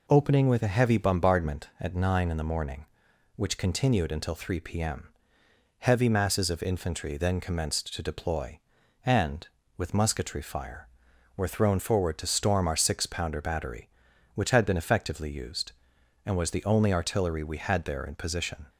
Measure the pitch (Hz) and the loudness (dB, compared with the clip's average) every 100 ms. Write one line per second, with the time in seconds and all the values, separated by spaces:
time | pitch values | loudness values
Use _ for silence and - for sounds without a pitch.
0 | _ 147 147 143 135 117 107 95 123 113 | _ 4 6 4 4 2 2 2 4 4
1 | 98 92 92 92 80 73 - _ 85 90 | 4 4 4 4 2 -6 -12 _ -4 0
2 | 95 92 90 80 80 80 73 69 - _ | 2 2 2 -2 -2 -2 -4 -8 -16 _
3 | _ _ _ - 101 - 95 85 135 110 | _ _ _ -6 -4 -2 -2 0 2 2
4 | 80 78 - 80 - 87 - 85 80 67 | 0 -4 -6 -8 -4 -6 -4 -4 -4 -6
5 | - _ _ _ _ _ _ _ - 120 | -14 _ _ _ _ _ _ _ 2 4
6 | 123 104 101 - 90 82 95 92 90 80 | 4 4 2 0 -2 -2 -2 -2 -4 -6
7 | 76 73 87 92 - 85 76 - - - | -6 -2 0 0 -2 -4 -2 -4 -6 -8
8 | 78 - - 80 65 82 _ _ _ _ | -8 -6 -4 -4 -6 -14 _ _ _ _
9 | 131 120 78 76 - _ _ - 87 104 | 2 2 2 -4 -14 _ _ -8 -2 2
10 | 110 - - - - 73 67 - - _ | 2 0 -6 -8 -8 -10 -10 -14 -18 _
11 | _ _ _ - 90 - 107 95 - 110 | _ _ _ -4 -4 2 2 2 2 2
12 | 87 76 104 - 107 98 87 80 - 98 | 2 -4 -4 0 2 2 2 2 0 0
13 | - - 82 76 80 80 67 58 - _ | -4 -4 -4 -4 -4 -4 -6 -12 -16 _
14 | _ _ _ - 98 127 101 87 - 107 | _ _ _ -4 4 4 4 0 2 0
15 | - 78 76 71 60 - - _ _ _ | 0 -8 -8 -8 -8 -10 -10 _ _ _
16 | _ _ - 92 82 - 101 110 107 90 | _ _ -2 -2 0 -2 2 4 4 2
17 | - 104 90 80 76 76 - 92 78 69 | 0 -2 -2 -2 -6 -6 -2 -2 -2 -6
18 | 69 78 85 85 - - 73 | -8 -8 -6 -4 -6 -10 -16